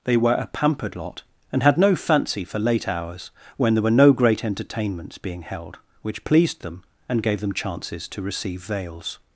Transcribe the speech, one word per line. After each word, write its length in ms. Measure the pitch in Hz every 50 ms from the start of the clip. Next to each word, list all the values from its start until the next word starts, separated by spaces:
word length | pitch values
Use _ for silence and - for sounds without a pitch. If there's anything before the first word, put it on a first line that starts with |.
| _
They 120 | - 120
were 160 | 117 113 117 120
a 160 | - 110 -
pampered 460 | - - 151 151 147 - - 101 -
lot, 280 | 87 82 - - - _ _ _ _ _ _
and 120 | - 131 120
had 140 | 143 135
no 180 | 151 196 202 190
fancy 480 | 175 - - 156 143 - - - 107 90
for 160 | - - 107
late 280 | 104 120 120 110 -
hours 440 | - 90 85 85 85 87 90 - - _ _ - - -
when 180 | - - 113 113
there 80 | 110 104
were 80 | 110
no 220 | 113 123 139 147 135
great 300 | 120 123 117 110 - -
entertainments 760 | 110 101 - 107 - - 113 107 101 95 85 80 - -
being 260 | - - 95 87 87 85
held 340 | - 95 85 85 87 90 - _ _ _ _
which 220 | - 107 107 - _
pleased 380 | - 151 160 175 - - _
them 220 | - 85 82 92 _ _ _ _ _
and 160 | - 123 117 107
gave 180 | 110 104 92
them 120 | 107 101 98
chances 540 | - - 101 85 92 - - 87 82 - -
to 120 | - -
receive 420 | 95 98 104 - - 101 90 90 87
vails. 560 | 95 107 98 92 85 85 85 - - - - _ _ _